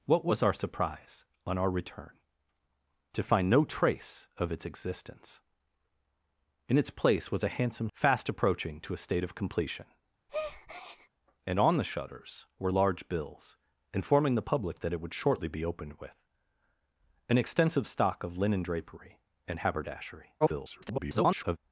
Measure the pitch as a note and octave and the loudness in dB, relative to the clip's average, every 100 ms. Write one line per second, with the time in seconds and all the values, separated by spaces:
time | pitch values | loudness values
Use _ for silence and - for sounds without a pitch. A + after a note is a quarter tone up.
0 | - E3 - G#2+ A2 - G2+ - E2 D2 | 4 2 4 4 4 2 -4 0 0 0
1 | - - _ _ - F#2 F#2+ F2+ E2 - | -12 -16 _ _ -4 0 2 0 -4 -14
2 | D2+ _ _ _ _ _ _ _ _ _ | -16 _ _ _ _ _ _ _ _ _
3 | _ - - G#2 F#2 B2 E3 - E3 - | _ -6 2 4 6 4 4 2 0 0
4 | - - - - D#2+ E2 - - F#2 - | -6 -8 -12 -4 -2 -2 -6 -6 -6 -6
5 | - - - - _ _ _ _ _ _ | -10 -16 -18 -20 _ _ _ _ _ _
6 | _ _ _ _ _ _ - C3+ C3 - | _ _ _ _ _ _ 2 2 2 2
7 | C#3 G#2 - G2 G2+ - B2 - A2+ - | 4 4 0 0 0 0 -2 -2 -6 2
8 | C#3+ B2+ - - G#2 F2 E2 D2+ - F2 | 4 4 0 2 2 2 -4 -8 -8 -6
9 | - F2+ F2 - F#2+ - E2 - - _ | 0 0 0 -2 -2 -2 -2 -6 -14 _
10 | _ _ _ D5+ D#5 - - - - - | _ _ _ -6 -6 -12 -16 -16 -16 -20
11 | _ _ _ _ - F#2 C3 E3+ G#2 - | _ _ _ _ -4 2 4 2 -2 -6
12 | C#2 - - - - _ F#2 F#2 G2 F2 | -8 -14 -16 -18 -20 _ 0 4 2 0
13 | - F2 D2+ D2+ - - _ _ _ G2+ | -4 -4 -6 -12 -20 -20 _ _ _ -6
14 | - C#3+ D3 A#2+ - D3 F#2 - E2+ E2+ | 2 4 4 0 0 -2 -2 -4 -4 -4
15 | D#2+ - C#3+ B2+ E2 D#2+ E2 - D2+ D2 | -4 0 0 0 -2 -2 -4 -4 -10 -12
16 | C2+ _ _ _ _ _ _ _ _ _ | -16 _ _ _ _ _ _ _ _ _
17 | _ _ - B2+ A#2 - D#3+ D3 A2+ - | _ _ 2 2 4 2 4 2 0 2
18 | G2+ - F2+ F2 G#2 G2 F2+ E2 - - | 0 0 -8 0 2 2 0 -4 -6 -18
19 | - _ _ _ - E2 F#2 D#2 D2+ - | -20 _ _ _ -10 -2 0 0 -6 -10
20 | - D#2+ - _ D#3+ D2 - - - A#2+ | -12 -14 -20 _ 0 0 -6 -12 -8 -6
21 | D2 F2 E3 F#3 - F2 _ | -2 2 2 2 -2 -4 _